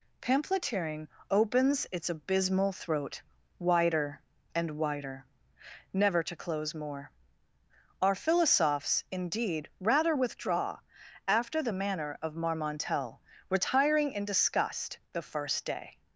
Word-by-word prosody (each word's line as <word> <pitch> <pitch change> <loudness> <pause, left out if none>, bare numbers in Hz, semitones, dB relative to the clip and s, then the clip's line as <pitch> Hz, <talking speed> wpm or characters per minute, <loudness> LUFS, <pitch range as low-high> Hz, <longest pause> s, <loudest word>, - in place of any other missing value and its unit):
Pamphleteering 235 - -1 0.2
opens 250 +7 +4
its 175 -2 -3
abysmal 190 +3 +1
throat 155 -6 -4 0.4
wider 170 -4 +2 0.3
and 165 -3 -1
wider: 140 -3 -3 0.7
never 190 -4 +3
to 175 - -6
close 155 -2 -3
more. 145 -2 -8 0.9
Our 195 +1 +4
Philosophes, 185 - +4
indeed, 180 -3 -2
rather 295 - +3
withdraw; 255 -4 -1 0.5
after 240 +8 +2
the 235 - -1
manner 185 -7 -3
of 160 -1 -5
Marmontel, 150 -6 -2 0.3
"retiring 280 +9 +3
in 205 0 -3
disgust 205 - +1
the - - -3
first - - -2
day." - - -6
180 Hz, 105 wpm, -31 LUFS, 155-225 Hz, 0.9 s, opens